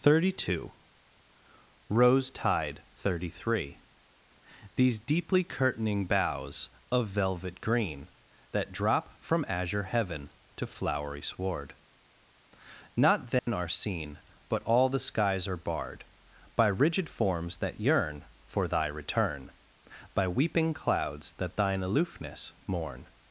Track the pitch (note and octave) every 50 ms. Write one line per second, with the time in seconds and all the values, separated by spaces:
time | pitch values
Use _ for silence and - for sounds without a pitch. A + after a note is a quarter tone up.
0 | - D3 D3+ D#3+ E3+ F#3+ F#3 - - - F2+ D#2 A#1 - - - _ _ _ _
1 | _ _ _ _ _ _ _ _ _ - - - - _ _ _ _ - G#2 A2+
2 | B2 B2 C3 C3+ B2+ - - - - G#2+ F#2 E2 D#2+ D2+ D2 E2+ - - - -
3 | - G#2 F2+ E2 F2+ E2+ - - - A2+ A#2 G2 D2+ C#2 - - - _ _ _
4 | _ _ _ _ _ _ - - - - - - - - _ - B2+ B2+ A#2 G#2+
5 | - - D3+ E3+ - - F#3+ F#3 F3+ - - - C3+ C3 - A2+ A2 G#2+ G#2 G2+
6 | G2 F2+ G#2 G2 F2+ E2 D2 C2+ C2+ C#2 - - - - - - _ _ B2 B2
7 | A#2 G2+ F#2+ G2+ G2 F#2+ F#2 E2+ F2 F#2 E2+ - - A2 A#2 A#2+ A2 E2+ D2 C#2
8 | D#2 - - _ _ _ _ - - _ - G#2 F#2 - F#2 - G2+ G#2+ B2 D3
9 | - - - - - - E3 E3+ D3+ - F#2 F2+ F#2 E2+ G#2 G#2 G2 - - A#2
10 | G#2+ F2 E2 D2 C#2+ D2 - _ _ _ - - B2 A#2+ - - G#2 E2+ D2 D2
11 | D2 D2 D2 D2 D2 - - - F#2 F#2+ F2 D2 C#2+ C2+ - _ _ _ _ _
12 | _ _ _ _ _ _ _ _ _ _ - - - - - - - - _ A#2+
13 | C3 E3 G#3 F3 - A#2 - B2+ _ B2+ A2 F2+ F2+ E2+ - - - G#2+ F#2 E2
14 | D#2 D2+ D2 - - - - - _ _ A2+ G#2 - - A2+ B2 C3 C3 C3+ C3
15 | - - - - G#2+ G2 F#2+ F#2+ F#2 G2+ F#2 E2+ - E2+ E2 D2+ C2 C2 - -
16 | - - - _ _ - - - - - - - A2+ G#2 G2 G2 C3+ E3+ E3 -
17 | E3+ - - - A2+ G2 F2+ E2 E2 F2 - - G#2 F2+ - - G#2 B2+ D#3+ C#3
18 | F2+ D2+ D2+ D2 - - - - - - - G#2 F#2 D#2+ F2 E2 D#2 D2+ D2 D2+
19 | D2 - - A#2 G#2+ F2 D2 C2+ C2 A1+ - - - _ _ _ _ - - -
20 | - - - - F#2+ F#2 F2+ A2+ D#3 D#3+ - F3 D#3+ E3 D#3 - - C3 G2+ E2
21 | D2+ D2+ D2 D2+ - - - - F#2 F2 - - G#2 G2 F#2+ F#2+ F#2 F#2 G2+ C#3+
22 | F3 - - - - C#2+ C#2+ - - - - - - - F#2 F2 D#2+ D2 B1+ B1+
23 | - - - _ _ _